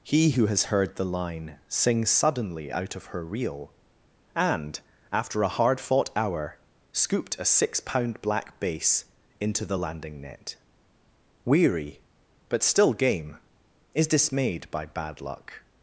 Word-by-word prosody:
He 155 +1 +4
who 120 -5 +3
has 105 -2 +3
heard 100 -2 0
the 95 - -3
line 85 -4 -6
sing 115 -2 +2
suddenly 105 - +2
out - - -5
of - - -12
her 85 - -8
reel, 80 - -7 0.6
and, 75 -1 -1 0.3
after 105 - -1
a - - +3
hard 120 +6 +2
fought 130 0 +1
hour, 95 -9 -3 0.3
scooped - - 0
a - - -7
six - - +5
pound 120 -3 -3
black 105 0 -3
bass 80 - +2 0.3
into 105 +1 -1
the 100 -2 -3
landing 80 -4 -7
net, 70 -1 -12 0.9
weary, 75 -4 +2 0.4
but - - -1
still - - +6
"game," 80 - -1 0.5
is 160 +2 +2
dismayed 135 - +1
by 75 0 -5
bad 80 -2 -9
luck. 70 0 -12
95 Hz, 140 wpm, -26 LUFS, 80-120 Hz, 0.9 s, still